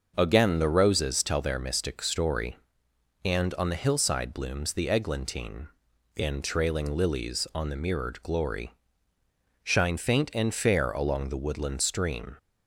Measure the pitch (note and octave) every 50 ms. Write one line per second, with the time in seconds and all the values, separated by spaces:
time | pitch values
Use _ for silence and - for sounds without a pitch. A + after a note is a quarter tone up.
0 | _ _ _ - F2+ E2 F2 A2 A2+ G2+ E2+ E2 D#2+ D2+ D#2+ F#2 G2 G#2 G2 -
1 | D#2 C2+ C2 - - - D2+ D2 C#2+ D2 C2 C2 B1+ C2 C2 - - - - -
2 | - - - - E2 D#2+ C#2+ A#1 A1+ B1 B1+ - _ _ _ _ _ _ _ _
3 | _ _ _ _ - F#2+ F2+ F2+ F2+ F2+ - - F2+ F2 E2+ E2+ - C#3 C#3+ C#3
4 | - - C#2+ B1+ B1+ B1 - - C2 B1+ C2 C#2 E2+ - - F#2 E2+ C#2+ G2+ A#2
5 | G#2+ - D2 C#2 C2 - - C2+ A#1 G#1+ G1+ A1+ C#2+ - _ _ _ _ _ _
6 | _ _ _ - D#2 D2+ C#2 C#2 - - - E2 D#2+ E2 D#2 D#2 D2 D2 D2 D#2+
7 | F#2 F2 D2 C2 A1+ A#1+ B1 - - - - D#2 D#2 D2+ C#2+ C#2 D#2 F2+ F#2 D2
8 | B1 B1+ - - - - E2 E2 D#2 C2 G#1 G#1+ A#1+ A#1+ _ _ _ _ _ _
9 | _ _ _ _ _ _ _ _ _ _ _ _ _ - - G2+ F2 F2 E2+ D#2+
10 | - - A#2+ C3+ D3+ - - A#2 A2+ A2+ G#2+ - - A#2 G2+ E2 C2+ A#1+ G1+ B1+
11 | C#2+ D2 C#2 C2+ C#2 C2+ C#2+ C2+ C#2 D2+ C#2+ C#2+ D2 C#2+ C2+ C#2 - - - -
12 | F#2 E2 C2+ A#1 A1+ A#1+ B1 - _ _ _ _ _